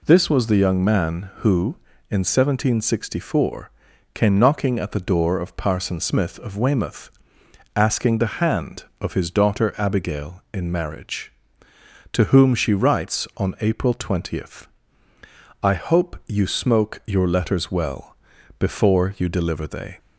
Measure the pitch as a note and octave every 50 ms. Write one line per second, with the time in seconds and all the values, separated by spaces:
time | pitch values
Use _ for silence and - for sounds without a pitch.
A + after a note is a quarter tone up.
0 | - - D#3+ F#3 - - D#3 C3 A#2 A2+ G#2+ G2 F#2+ F#2+ F#2+ F#2 F#2 G2+ A2 G2+
1 | E2+ D#2+ E2 E2+ G2 F#2+ - - - A2 F#2+ F2 F2+ A#2 F3 - _ _ _ _
2 | _ _ G#2+ G2 F#2 - - C3 C3 C#3+ C#3 B2 - C3+ A#2+ A2+ - - A#2 G2+
3 | - - - A2+ - - - D3+ B2+ D2 - A1 - - _ _ _ _ _ _
4 | _ _ _ - A#2+ G#2 G2 G2 A2+ C3+ D3+ - - B2+ B2 A2 E2 - - G#2
5 | F#2 - F#2 E2+ E2 E2 F#2 F2 F2 - _ - - G2+ F#2 F#2 - - F2+ E2
6 | - - - C3 F2 E2+ - - - A2+ G2 G2+ A#2 C3+ D3 B2+ F2+ D2 - -
7 | - - _ _ _ _ _ _ _ _ - - _ _ _ G#2+ G#2 A2 - -
8 | - A#2+ A2+ A2 A#2 G#2+ - - E3+ E3 B2+ F2 D2+ C2 - - - _ _ _
9 | - F2 - G2 F2 E2 _ G2+ G2+ G#2 G2+ - A#2 G2+ - - G#2 G2+ G2 G2
10 | F2+ F2 D#2 D2 D2 D2 F2+ F#2 _ _ - F#2 F2 E2+ F2 E2+ D#2+ D2+ D2+ B1
11 | - - - - - - _ _ _ _ _ _ - _ _ _ _ - - -
12 | _ - - - G#2+ - C3+ C3+ C3+ C3 B2 - - - G#2 G2 A2 C#3+ C3+ F2+
13 | E2 - - - - - _ - G2+ F#2 F2 - G#2+ A2 A2 - - B2+ A#2+ -
14 | - - G2 E2+ - - - D2 - - - - - _ _ _ _ _ _ _
15 | _ _ _ _ - - - - - - - _ - G2 G2 F2+ - - E3 F3
16 | F3 - - - _ - G#2 G2+ G2 E2+ - - - B2 A#2 A2 G#2+ - - -
17 | _ - G2 F#2+ F#2 F2+ F2 F#2 E2+ - G2 F2 - - F#2 F2 E2 C#2+ C2 -
18 | - - _ _ _ _ _ - - _ - _ - F#2 - - A#2 G2+ F#2+ F2+
19 | F2+ F#2+ G2+ - F2+ F2 F2 F2+ E2+ E2 D#2+ D2 D#2 D2+ - D2 - - - -
20 | _ _ _